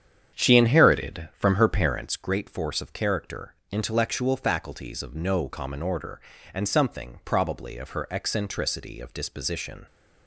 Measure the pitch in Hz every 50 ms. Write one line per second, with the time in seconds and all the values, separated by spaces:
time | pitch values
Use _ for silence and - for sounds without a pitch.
0 | _ _ _ _ _ _ _ - - - 123 120 120 117 131 165 147 95 73 -
1 | - - - - 82 - _ _ - 98 95 98 113 - - - 90 73 62 52
2 | 57 - - - - 92 95 104 - - - - 82 76 - - - - - -
3 | 110 104 98 85 - _ - - - - _ _ _ _ - 107 107 - 110 117
4 | 113 - - - 127 127 131 - - 117 87 80 - 76 65 - 67 58 57 -
5 | - 60 62 78 82 95 95 90 73 64 - - 67 67 71 71 80 92 92 -
6 | - - - - - - - - - - - 95 101 98 - 156 139 123 - -
7 | 57 60 62 - _ - - 98 92 80 76 - 58 60 57 58 65 - - 78
8 | 71 - 92 98 - - - 110 101 98 - - 76 - - - - 53 53 57
9 | 60 60 _ - 71 - _ - 67 - 87 - - - 52 50 50 - _ _
10 | _ _ _ _ _